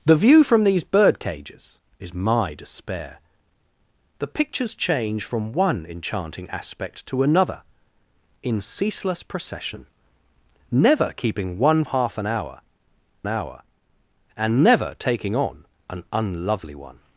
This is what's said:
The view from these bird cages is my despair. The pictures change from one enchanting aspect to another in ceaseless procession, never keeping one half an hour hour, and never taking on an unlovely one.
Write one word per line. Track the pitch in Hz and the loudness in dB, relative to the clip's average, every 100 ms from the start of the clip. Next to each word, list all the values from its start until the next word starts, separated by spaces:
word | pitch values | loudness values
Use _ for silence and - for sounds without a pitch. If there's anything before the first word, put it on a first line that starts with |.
The | - | 6
view | 156 214 311 | 6 8 8
from | 294 226 | 8 4
these | 208 190 | 4 2
bird | - 202 202 113 | 2 6 6 4
cages | 98 76 71 - - - _ _ | -6 -8 -12 -18 -20 -20 _ _
is | 90 | -10
my | 90 101 117 92 | -4 0 0 0
despair. | 76 - - - 90 73 - _ _ _ _ _ _ _ _ _ _ | -6 -12 -12 -8 -8 -8 -16 _ _ _ _ _ _ _ _ _ _
The | |
pictures | 143 - 302 - 247 | -8 -4 -4 -2 -6
change | - - 139 110 107 | -4 -2 0 0 -4
from | - 117 107 | -4 -4 -4
one | 135 190 110 82 | 0 0 0 -6
enchanting | 85 - 104 80 - 90 | -10 -6 -6 -6 -10 -10
aspect | 90 - - 95 - - | -10 -10 -10 -10 -10 -6
to | 131 | 0
another | 135 165 175 76 _ _ _ _ _ _ _ _ | 4 4 2 -4 _ _ _ _ _ _ _ _
in | 127 110 | -4 -2
ceaseless | - - 214 - 190 175 | -2 -2 -2 -2 -6 -6
procession, | - 180 - 85 - - 65 _ _ _ _ _ _ _ _ | -8 -8 -8 -8 -10 -12 -18 _ _ _ _ _ _ _ _
never | 120 214 302 - - | 4 4 4 0 -2
keeping | 117 104 92 90 | -4 -2 -4 0
one | 143 160 147 | 2 2 0
half | 131 117 - | 0 -2 -2
an | 104 | -4
hour | 113 73 67 _ _ _ _ _ _ 101 | -4 -6 -12 _ _ _ _ _ _ -4
hour, | 110 73 64 _ _ _ _ _ _ _ - | -4 -6 -12 _ _ _ _ _ _ _ -4
and | 110 117 | 0 4
never | 185 233 82 - | 6 4 0 -4
taking | - 120 98 117 | -2 -2 -2 -2
on | 113 69 - _ - | -2 -6 -20 _ -12
an | 90 - | -10 -4
unlovely | 113 107 85 90 107 73 | -2 -2 -2 -2 -4 -4
one. | 71 69 73 _ | -14 -16 -18 _